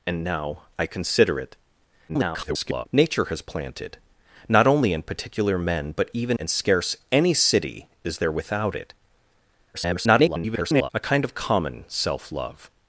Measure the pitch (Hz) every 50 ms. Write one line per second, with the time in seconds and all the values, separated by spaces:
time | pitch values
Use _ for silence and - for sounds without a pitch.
0 | _ 90 87 82 82 87 87 78 76 73 78 - - _ _ - 82 - - 95
1 | 87 - - - 110 87 78 65 65 - - _ _ _ _ _ _ _ _ _
2 | _ - 156 147 104 85 80 - - - 80 - - - 85 64 - - - -
3 | 160 165 - - 95 - 82 78 - - - 82 71 65 65 - - - - -
4 | _ _ _ _ _ _ - - - - 110 107 113 131 143 151 131 101 85 78
5 | - - 90 - - - - - 104 101 95 90 87 87 85 78 73 73 73 -
6 | 98 - - 120 117 120 120 - 92 82 - - - 104 95 87 - - - -
7 | _ _ 127 139 170 180 160 - - - - 101 80 67 55 52 - _ _ _
8 | _ 87 82 - 87 80 78 78 - - 104 104 110 101 - - - _ - _
9 | _ _ _ _ _ _ _ _ _ _ _ _ _ _ - - - 85 87 85
10 | - 117 110 123 - 127 76 82 82 110 110 104 85 - 156 135 - - - 113
11 | - - 139 143 139 131 - - - - 113 95 80 69 62 58 67 - - -
12 | - 85 71 65 - - 78 71 62 - 73 - - - _ _ _